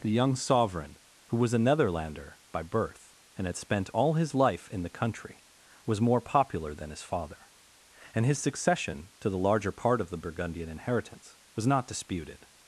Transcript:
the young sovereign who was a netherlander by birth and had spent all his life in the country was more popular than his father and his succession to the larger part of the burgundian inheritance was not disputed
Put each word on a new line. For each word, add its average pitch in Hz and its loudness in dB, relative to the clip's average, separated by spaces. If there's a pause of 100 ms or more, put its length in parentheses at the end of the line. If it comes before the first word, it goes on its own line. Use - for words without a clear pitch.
the 110 -2
young 127 4
sovereign 101 0 (300)
who 117 0
was 120 4
a 117 4
netherlander 82 2 (140)
by 85 -2
birth 85 -4 (200)
and 92 -4
had 87 -4
spent 101 -2
all 139 2
his 156 0
life 127 2
in 92 -6
the 85 -4
country - -6 (440)
was 110 0
more 120 4
popular 80 0
than 76 -10
his 76 -12
father 78 -8 (640)
and 113 2
his 143 2
succession 87 -2 (120)
to 107 0
the 92 -2
larger 101 2
part 120 2
of 87 -6
the 87 -6
burgundian 82 -6
inheritance - -6 (160)
was 113 0
not 135 2
disputed 87 -8 (200)